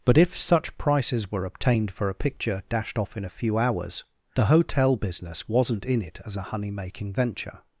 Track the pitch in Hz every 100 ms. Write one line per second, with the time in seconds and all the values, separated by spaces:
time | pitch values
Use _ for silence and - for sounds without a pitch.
0 | - 123 175 - - 170 - - 147 147
1 | - 123 98 101 92 - 131 117 107 -
2 | 101 92 147 - 117 98 - 110 - 117
3 | 101 107 98 - 113 107 123 95 87 -
4 | - _ _ - 104 160 170 - 131 123
5 | 92 - 90 - - 117 123 107 127 123
6 | 90 - - 98 92 110 104 101 92 -
7 | 101 98 123 - - - _ _